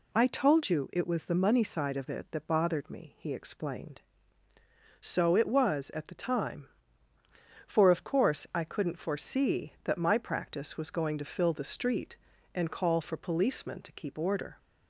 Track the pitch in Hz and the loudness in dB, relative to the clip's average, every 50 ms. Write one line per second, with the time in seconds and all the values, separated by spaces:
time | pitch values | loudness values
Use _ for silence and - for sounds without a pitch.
0 | _ _ _ 220 247 254 - - - 277 311 330 311 - 180 147 135 - - 175 | _ _ _ 2 2 2 0 2 4 6 6 6 4 2 0 0 0 0 -2 -2
1 | - - 170 160 - - 170 180 190 202 240 254 214 - - 170 143 139 127 139 | 0 0 -2 -2 0 0 2 4 4 4 4 4 2 2 0 -2 -2 -2 -2 -4
2 | 131 - 131 - - _ - 151 - - 165 160 165 165 185 147 - - - - | -4 -4 -6 -6 -6 _ -6 -8 -2 0 2 2 2 2 0 -2 -4 -6 -12 -12
3 | - 143 _ _ - 156 135 - - - - _ 160 147 127 107 - - 139 - | -12 -16 _ _ -6 -6 -6 -6 -8 -12 -10 _ -6 -6 -6 -6 -10 -12 -14 -18
4 | _ _ _ _ _ _ _ _ _ _ _ - _ _ _ _ _ - - _ | _ _ _ _ _ _ _ _ _ _ _ -20 _ _ _ _ _ -20 -20 _
5 | - - - 185 170 170 170 208 - - 233 277 262 196 156 143 139 - - 156 | -12 -4 0 2 2 4 4 4 2 4 2 2 4 4 2 0 -4 -4 -8 -8
6 | - - 156 - - - 254 226 151 123 - 151 139 - _ _ _ _ _ _ | -8 -8 -12 -10 -4 -2 0 0 0 -2 -6 -10 -14 -18 _ _ _ _ _ _
7 | _ _ _ _ _ _ _ - _ _ - - - _ - 220 196 185 180 - | _ _ _ _ _ _ _ -20 _ _ -20 -20 -20 _ 4 6 8 8 6 6
8 | - - - 277 233 170 147 - - - - 175 165 - - - 196 175 - - | 2 0 2 4 4 4 2 0 -6 -6 -4 -4 -4 -2 -2 -2 -2 -2 -2 -4
9 | - 170 147 147 - - - 262 277 240 156 123 - - - _ _ - - 175 | -4 -4 -4 -4 -4 -4 -2 0 0 2 0 -2 -4 -8 -16 _ _ -4 -2 0
10 | 170 165 202 240 - - 165 - - - - 143 147 - - - 156 - - 170 | 2 2 2 0 0 -4 -6 -6 -6 -8 -10 -10 -8 -8 -8 -8 -8 -6 -4 -2
11 | 160 151 151 147 147 - - - 180 170 156 - 139 - - - - 247 247 196 | -2 -2 -2 -4 -6 -8 -2 0 0 0 0 -2 -6 -6 -6 -2 -2 -2 0 -2
12 | - _ - _ _ _ _ _ _ _ _ 180 175 165 - - 190 170 165 165 | -4 _ -14 _ _ _ _ _ _ _ _ -4 -4 -4 -2 0 2 2 2 2
13 | - - 170 - - - 165 165 190 254 - - - - - - - - _ - | 0 -2 -8 -6 -4 -2 0 2 2 0 0 -4 -6 -8 -10 -10 -12 -16 _ -10
14 | - 139 - 156 160 185 202 185 - - - _ _ _ _ _ _ | -10 -8 -6 -2 -2 -2 -2 -2 -4 -8 -12 _ _ _ _ _ _